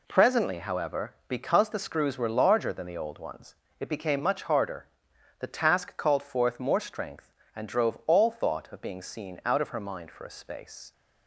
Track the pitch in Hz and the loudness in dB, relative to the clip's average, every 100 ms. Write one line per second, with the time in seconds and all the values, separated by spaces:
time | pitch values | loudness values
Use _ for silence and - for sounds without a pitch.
0 | _ - 233 247 143 87 92 92 82 80 | _ 6 6 4 0 -4 -4 -2 -2 -4
1 | 107 _ _ 123 - 175 220 208 - 160 | -6 _ _ -6 4 4 4 -2 -4 0
2 | 143 123 117 117 151 214 131 92 90 85 | 0 0 0 4 4 4 2 -4 -6 -6
3 | 78 76 82 - - _ _ _ 143 147 | -6 -8 -12 -12 -18 _ _ _ -6 -4
4 | 160 139 156 196 - 147 98 71 - _ | -2 0 0 -4 0 0 2 -4 -12 _
5 | _ _ _ _ 123 - 160 180 - - | _ _ _ _ -10 2 2 2 -2 -2
6 | 156 143 - 127 120 - 131 190 - - | 2 2 0 0 0 0 -2 -2 -2 -8
7 | 82 73 _ _ _ 110 110 123 117 110 | -8 -10 _ _ _ -10 -4 0 0 0
8 | - 175 226 226 92 78 - 95 110 92 | 2 4 4 2 -2 -2 -8 -10 -8 -8
9 | - - 98 90 120 135 143 120 101 92 | -10 -10 -10 -6 0 0 0 -4 -6 -8
10 | 82 - - - - 67 - - - _ | -10 -14 -14 -14 -12 -12 -12 -18 -18 _
11 | _ _ | _ _